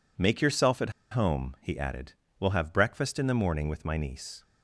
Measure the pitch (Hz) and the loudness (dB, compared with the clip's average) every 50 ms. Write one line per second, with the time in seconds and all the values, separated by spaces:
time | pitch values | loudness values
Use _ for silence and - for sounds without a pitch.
0 | _ _ _ - 87 101 113 - 156 147 - - 139 127 123 - 120 104 - _ | _ _ _ 2 4 4 4 4 2 2 4 4 4 4 4 2 -2 -4 -4 _
1 | _ _ - 127 107 87 76 67 65 65 67 _ - - 80 - 71 67 64 62 | _ _ -2 2 2 2 2 0 -2 -6 -8 _ -6 -6 -4 -4 -4 -4 -4 -8
2 | 67 - - _ _ _ _ _ 98 98 98 90 80 80 - 101 101 113 - - | -12 -14 -18 _ _ _ _ _ -2 0 2 0 -2 -2 0 0 0 0 0 -6
3 | 143 - - - 139 131 127 120 104 90 82 76 73 76 76 - - 82 78 78 | -6 -4 -4 -2 -2 0 0 2 2 0 0 0 -2 -2 -4 -4 -4 -4 -2 -2
4 | 78 67 65 - - - - - _ _ _ _ | -4 -4 -8 -12 -14 -14 -16 -16 _ _ _ _